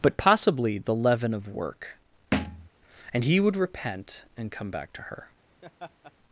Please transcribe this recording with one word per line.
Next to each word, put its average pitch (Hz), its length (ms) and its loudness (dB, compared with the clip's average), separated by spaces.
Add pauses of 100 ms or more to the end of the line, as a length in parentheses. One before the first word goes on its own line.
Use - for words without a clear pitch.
But 147 160 4
possibly 131 600 4
the 110 160 0
leaven 117 380 2
of 104 140 -6
work, - 500 -8 (1160)
and 123 100 0
he 165 160 4
would 202 160 2
repent 113 680 -6 (120)
and 110 160 -8
come 104 180 -8
back 78 240 -8
to - 80 -12
her. - 280 -14 (1000)